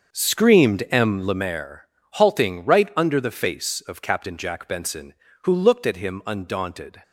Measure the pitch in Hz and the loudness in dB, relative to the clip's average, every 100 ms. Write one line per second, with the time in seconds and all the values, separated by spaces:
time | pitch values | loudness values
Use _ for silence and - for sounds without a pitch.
0 | _ - - - 226 202 127 95 113 127 | _ -6 -6 2 8 8 8 2 0 2
1 | 110 98 95 95 95 82 71 76 _ _ | 2 0 -2 -2 -4 -6 -10 -16 _ _
2 | _ - 208 - 104 90 95 190 202 - | _ 2 2 4 -2 -2 2 2 2 -2
3 | 165 143 123 - 110 - - - - 90 | 0 0 -4 -4 -4 -4 -8 -10 -12 -12
4 | - 92 95 85 92 85 - 90 78 78 | -4 -4 -4 -8 -8 -8 -8 -8 -8 -10
5 | 71 _ _ _ - 180 202 240 123 90 | -16 _ _ _ -2 4 4 2 -2 -4
6 | 95 95 107 104 90 98 90 90 71 - | -6 -8 -8 -8 -6 -6 -6 -8 -16 -18
7 | _ | _